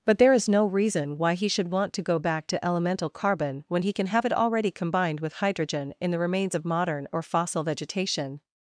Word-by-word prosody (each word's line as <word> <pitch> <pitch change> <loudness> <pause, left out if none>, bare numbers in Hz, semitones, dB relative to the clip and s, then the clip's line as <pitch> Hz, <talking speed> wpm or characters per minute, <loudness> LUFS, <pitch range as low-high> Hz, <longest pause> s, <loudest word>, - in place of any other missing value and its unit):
But 220 -2 +4
there 255 +2 +9
is 225 -4 +3
no 205 +1 +5
reason 195 -8 0
why 170 +1 +2
he 210 +4 -1
should 195 -3 0
want 195 +1 0
to 200 - -3
go 175 -2 +1
back 160 -1 -2
to - - -3
elemental 175 -1 0
carbon 150 -8 -2
when 175 0 0
he 205 +2 0
can 200 -1 -1
have 230 +5 +2
it 245 - +1
already 225 -3 +2
combined 175 -2 -1
with 160 0 -5
hydrogen 155 -8 -2
in 180 - -1
the 170 -1 -1
remains 185 +2 0
of 170 - -2
modern 165 -4 -1
or 165 - -2
fossil 170 0 -1
vegetation. 150 -2 -3
175 Hz, 220 wpm, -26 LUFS, 160-200 Hz, -, there